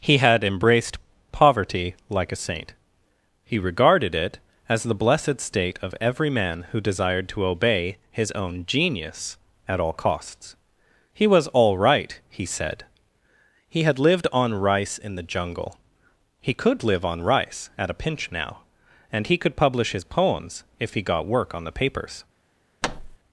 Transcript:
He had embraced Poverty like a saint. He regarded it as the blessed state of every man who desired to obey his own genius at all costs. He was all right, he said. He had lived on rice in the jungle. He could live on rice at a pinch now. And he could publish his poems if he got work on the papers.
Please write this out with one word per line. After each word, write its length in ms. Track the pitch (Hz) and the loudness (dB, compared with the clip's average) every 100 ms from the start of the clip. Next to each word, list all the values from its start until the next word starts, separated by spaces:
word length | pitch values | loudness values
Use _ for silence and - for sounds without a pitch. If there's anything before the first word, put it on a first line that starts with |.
He 160 | - 143 | 4 6
had 260 | 123 113 | 6 6
embraced 540 | 104 95 113 117 - - _ _ _ | 2 2 4 4 2 -14 _ _ _
Poverty 640 | - 147 113 92 92 90 - _ | 6 6 6 -2 -4 -6 -8 _
like 220 | 98 90 | -2 -2
a 100 | - | -6
saint. 320 | - 80 - - _ _ _ _ _ _ | -8 -8 -10 -20 _ _ _ _ _ _
He 140 | _ 113 | _ -2
regarded 560 | 92 87 139 185 101 | -2 4 4 6 0
it 240 | 80 87 - _ _ - | -2 -4 -8 _ _ -2
as 160 | 113 | -2
the 120 | 117 | 0
blessed 440 | 104 110 151 - 131 | 0 2 2 0 -6
state 380 | - 104 90 - | -4 -2 -2 -4
of 140 | 95 - | -10 -2
every 280 | 117 123 151 | -2 0 -2
man 360 | 127 90 85 85 | 0 -2 -4 -6
who 100 | 113 | -4
desired 480 | 104 95 92 92 95 | -2 -2 0 0 -4
to 160 | - | -4
obey 520 | 92 87 117 101 87 98 _ | -2 0 2 2 -2 -8 _
his 220 | - 107 | -6 -4
own 340 | 104 92 87 | -4 -6 -8
genius 720 | 87 131 180 107 78 - - - _ _ - | -4 -2 -2 -4 -10 -10 -14 -14 _ _ -6
at 120 | 92 | -2
all 140 | 82 | -2
costs. 640 | - 104 80 - - - - _ _ _ _ _ | -2 -2 -2 -8 -18 -20 -20 _ _ _ _ _
He 140 | - 208 | 0 4
was 200 | 185 139 | 4 4
all 280 | 127 110 92 | 4 4 4
right, 420 | 110 139 85 - _ | 4 4 0 -16 _
he 200 | - 92 | -10 -8
said. 380 | - 80 - - _ _ _ _ _ _ _ _ | -4 -6 -6 -14 _ _ _ _ _ _ _ _
He 140 | 165 | 0
had 160 | 160 131 | 2 4
lived 280 | 151 180 - | 4 4 0
on 220 | 127 120 | 0 0
rice 420 | 104 98 98 101 - | 2 2 2 0 -8
in 180 | 104 | -10
the 80 | 92 | -10
jungle. 540 | 85 95 87 85 - - _ _ _ _ _ _ | -6 -6 -4 -6 -10 -14 _ _ _ _ _ _
He 140 | - | -6
could 280 | - 220 262 | 0 0 2
live 220 | 113 92 | 2 2
on 160 | 90 85 | 0 -2
rice 480 | 87 127 - - - - | 2 2 0 -10 -14 -6
at 120 | 95 | -6
a 100 | - | -4
pinch 320 | 160 151 - | -6 -6 -8
now. 280 | 82 76 - _ _ _ _ _ | -8 -8 -10 _ _ _ _ _
And 140 | 110 107 | -6 0
he 120 | 175 | 0
could 180 | 175 - | 0 2
publish 360 | 143 123 113 | 2 2 -2
his 140 | 101 - | -4 -4
poems 580 | - 185 85 69 - _ _ | 0 0 0 -6 -16 _ _
if 140 | 117 | -6
he 80 | 117 | -4
got 240 | 92 85 80 | -2 -2 0
work 280 | 123 107 | -2 -2
on 120 | 85 82 | -8 -8
the 60 | |
papers. 520 | - 135 - - - - _ _ _ _ _ - - - - _ | -2 -2 -2 -10 -14 -20 _ _ _ _ _ -8 -8 -14 -18 _